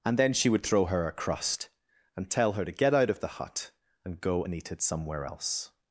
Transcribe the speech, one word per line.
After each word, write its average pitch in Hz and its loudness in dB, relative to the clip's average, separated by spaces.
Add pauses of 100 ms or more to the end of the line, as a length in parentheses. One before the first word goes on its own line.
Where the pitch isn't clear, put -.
And 117 2
then 131 4
she - 2
would 107 4
throw 98 4
her 87 0
a 78 -4
crust - -4 (460)
and 95 -6
tell 110 2
her 95 -2
to 85 -6
get 139 2
out 131 4
of 101 -2
the - -6
hut - -10 (320)
and 90 -8
go 90 0
and 87 -4
eat 80 -10
it 82 -8
somewhere 78 -4
else. - -8 (180)